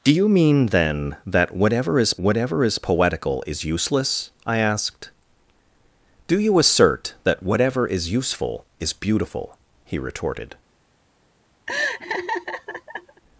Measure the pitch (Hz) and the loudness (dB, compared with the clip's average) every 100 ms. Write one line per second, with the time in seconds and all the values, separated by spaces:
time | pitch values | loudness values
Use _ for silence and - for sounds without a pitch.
0 | 135 156 208 196 156 143 117 92 78 73 | 4 4 4 4 6 4 4 2 2 0
1 | 71 - 98 90 85 90 104 117 151 147 | -4 -8 -2 0 0 2 2 2 0 2
2 | 110 - 92 107 123 160 117 - - 104 | 0 0 0 0 0 0 0 -2 -2 2
3 | 90 - 76 65 - 73 78 82 - 139 | 2 0 -4 -4 -6 -8 -4 -4 -2 -2
4 | 135 - - _ - 113 107 104 - _ | -2 -6 -10 _ -4 0 0 0 -6 _
5 | - _ _ _ _ _ _ _ _ _ | -20 _ _ _ _ _ _ _ _ _
6 | _ _ - 180 214 185 - - 90 65 | _ _ -2 0 4 4 4 6 4 4
7 | - - - 82 90 107 127 127 123 95 | -10 -4 -2 -2 0 2 2 0 -2 -2
8 | 82 113 127 - 64 55 _ _ 87 - | -2 -4 -4 -4 -6 -6 _ _ -8 -4
9 | 98 107 85 - - - _ _ _ 73 | 0 0 -2 -6 -10 -16 _ _ _ -6
10 | 64 - 80 62 58 - _ _ _ _ | -6 -6 -6 -6 -12 -18 _ _ _ _
11 | _ _ _ _ _ _ - 494 - 453 | _ _ _ _ _ _ -10 -4 -4 -4
12 | 349 415 359 427 - 523 - - - - | -8 -6 -4 -6 -6 -12 -12 -16 -14 -18
13 | - _ _ | -18 _ _